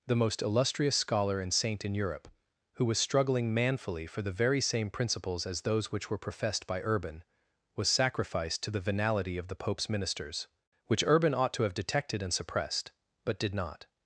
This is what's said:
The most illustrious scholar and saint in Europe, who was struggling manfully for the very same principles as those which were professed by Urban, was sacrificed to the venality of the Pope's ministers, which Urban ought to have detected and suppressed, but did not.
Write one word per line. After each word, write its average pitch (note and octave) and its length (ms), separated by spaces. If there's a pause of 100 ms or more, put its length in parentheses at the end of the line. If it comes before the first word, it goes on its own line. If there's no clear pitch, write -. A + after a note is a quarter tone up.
The A#2+ 80
most A2+ 260
illustrious B2+ 540
scholar G2+ 440
and F#2 140
saint A2 320
in G2+ 80
Europe, F#2+ 340 (460)
who B2+ 120
was A2+ 120
struggling B2+ 560
manfully A2+ 540
for G#2+ 160
the G2 80
very A#2+ 280
same A2+ 300
principles F#2+ 560
as F#2 160
those A2 300
which - 180
were G#2 80
professed - 480
by F#2 160
Urban, F2+ 420 (520)
was G#2+ 120
sacrificed - 760
to - 80
the G2+ 100
venality G2+ 560
of F2 100
the F#2 80
Pope's - 340
ministers, F#2 580 (400)
which - 180
Urban D#3+ 300
ought B2+ 180
to B2 100
have G2 120
detected A2 480
and F2+ 100
suppressed, - 580 (340)
but A2+ 140
did F#2+ 140
not. F2+ 320 (200)